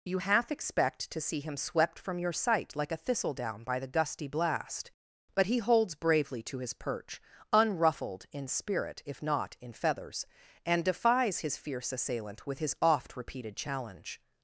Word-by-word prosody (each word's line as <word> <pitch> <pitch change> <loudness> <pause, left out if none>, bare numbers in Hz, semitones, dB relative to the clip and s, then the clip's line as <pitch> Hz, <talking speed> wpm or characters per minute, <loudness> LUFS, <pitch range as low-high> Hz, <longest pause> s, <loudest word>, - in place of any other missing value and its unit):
You 185 +1 -2
half 200 +7 +4
expect 300 - 0
to 160 - -3
see 150 -1 -1
him 145 -1 -6
swept 165 +3 +2
from 180 -2 -4
your 175 0 0
sight 225 +4 +1
like 150 +2 -2
a - - -2
thistledown 125 - -2
by 125 0 0
the 135 - -6
gusty 150 0 0
blast, 160 +2 -1 0.4
but 195 -1 +5
he 245 +2 +3
holds 225 -5 +4
bravely 150 -6 +2
to 130 - -6
his 125 -2 -3
perch, - - -6 0.3
unruffled 165 - +4
in 140 -2 -7
spirit 200 +8 -2
if 140 +1 -9
not 150 -1 -1
in 120 -2 -12
feathers, - - -1 0.4
and 170 0 +3
defies 235 +3 +4
his 150 -3 -2
fierce 130 -3 -4
assailant 120 -4 -3
with 135 -1 -4
his 155 -3 -1
oft 155 -5 +3
repeated 120 -4 -8
challenge. 130 -9 -6
155 Hz, 170 wpm, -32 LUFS, 130-180 Hz, 0.4 s, but